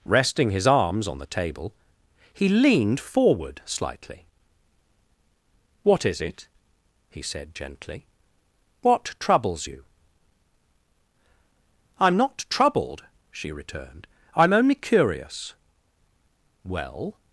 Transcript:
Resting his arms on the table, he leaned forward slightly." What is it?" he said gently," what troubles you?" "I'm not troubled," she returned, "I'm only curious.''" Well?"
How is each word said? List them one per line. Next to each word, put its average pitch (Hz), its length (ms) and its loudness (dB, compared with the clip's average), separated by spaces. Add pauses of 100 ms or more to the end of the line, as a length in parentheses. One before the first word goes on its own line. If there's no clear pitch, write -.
Resting 120 460 2
his 95 140 -2
arms 110 420 2
on 67 120 -8
the 71 60 -12
table, 80 480 -6 (600)
he 196 160 0
leaned 196 500 4
forward 120 640 0
slightly." - 600 -10 (1600)
What 202 220 4
is 87 160 0
it?" - 260 -8 (600)
he - 140 -16
said 76 320 -12
gently," 69 500 -12 (800)
what - 380 0
troubles 107 480 0
you?" 67 200 -16 (2250)
"I'm 185 180 4
not 262 320 -2
troubled," 107 560 0 (260)
she - 200 -10
returned, 73 560 -14 (280)
"I'm 170 180 4
only 254 220 4
curious.''" 95 800 -2 (1080)
Well?" 90 540 -8 (140)